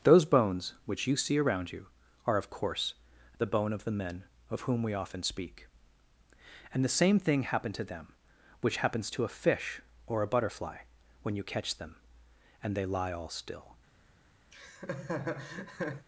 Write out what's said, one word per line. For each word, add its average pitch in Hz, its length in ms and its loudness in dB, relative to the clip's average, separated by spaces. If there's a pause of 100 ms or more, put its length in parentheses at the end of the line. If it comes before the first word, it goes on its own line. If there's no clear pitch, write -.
Those 151 220 10
bones 104 480 4 (120)
which 101 200 -4
you 131 100 2
see - 220 0
around 104 340 0
you, 90 160 -12 (380)
are, 110 120 4
of 95 120 -2
course, - 460 -4 (420)
the 117 80 2
bone 107 260 0
of 104 120 -6
the 117 80 -4
men 95 320 -4 (260)
of 110 120 -4
whom 120 200 0
we 110 120 -2
often 92 280 -6
speak: - 460 -8 (1040)
and 131 100 2
the 131 60 2
same 190 300 4
thing 139 240 2
happened 113 320 -2
to 113 80 -6
them 85 300 -12 (480)
which 117 160 0
happens 117 320 -2
to - 140 -4
a - 40 -2
fish - 540 -2 (240)
or 110 160 -2
a 101 60 0
butterfly 104 500 -2 (440)
when 104 140 -4
you 101 80 -4
catch - 340 -4
them, 80 200 -14 (680)
and 101 120 -2
they 95 100 0
lie 92 260 -2
all 82 180 -8
still.' - 460 -12 (2250)